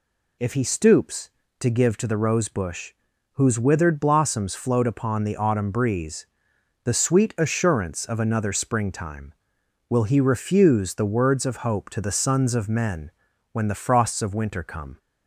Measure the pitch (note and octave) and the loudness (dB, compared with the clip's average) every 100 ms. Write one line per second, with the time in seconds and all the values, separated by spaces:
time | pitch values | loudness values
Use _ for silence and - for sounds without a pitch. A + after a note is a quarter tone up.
0 | _ _ _ _ A#2+ C#3 A#2 - A3 E3+ | _ _ _ _ -4 -2 -4 4 6 6
1 | - - - _ _ _ B2+ A#2 B2 G2+ | 4 -12 -14 _ _ _ 0 4 2 2
2 | A2+ G#2+ A2 A2+ G#2+ - F#2 E2+ - _ | -4 0 2 0 -2 -4 -6 -8 -16 _
3 | _ _ _ - C3+ A2+ B2 D#3 E3+ D3 | _ _ _ 2 2 4 2 4 4 2
4 | D3 D3+ C#3+ A2 F#2+ - C3 B2 A#2+ - | 2 2 2 -2 -4 -6 -2 0 0 -2
5 | A2+ G#2+ G#2 G#2 G#2+ G#2+ G#2 G#2+ B2 F#2 | -4 -2 -2 -2 -2 0 -2 0 0 -2
6 | D#2 - - _ _ _ _ _ - A#2+ | -6 -12 -16 _ _ _ _ _ -4 -2
7 | - F3+ A3 - D#3 - F3+ C3 E2+ - | 2 4 2 0 -2 0 2 2 -2 -8
8 | - A2+ A2 A2+ G#2 F#2 - A2+ G2+ - | -6 -2 0 0 -2 -4 -4 -4 -4 -6
9 | D#2+ C#2+ C#2+ _ _ _ _ _ _ A#2+ | -12 -12 -18 _ _ _ _ _ _ 0
10 | G#2 C#3 C3 B2 - F#3+ F#3+ A#2 F#2+ - | 2 2 2 0 0 4 6 4 0 -4
11 | G#2 A2 C3 C3+ C3+ A2+ A#2+ G#2 - - | -2 0 0 0 -4 -4 -4 -4 -6 -8
12 | G2+ - C#3 C3+ C3 A#2+ G2+ A2+ A2+ E2+ | -4 -2 0 0 0 -2 -2 -2 -2 -6
13 | D2+ _ _ _ _ A2+ G#2+ G2 - B2 | -10 _ _ _ _ -4 -4 -4 2 2
14 | A#2 - G#2+ G2+ G#2+ F#2 - E2 C#2 C2+ | 2 -4 -4 -4 -4 -6 -10 -12 -12 -18
15 | _ _ | _ _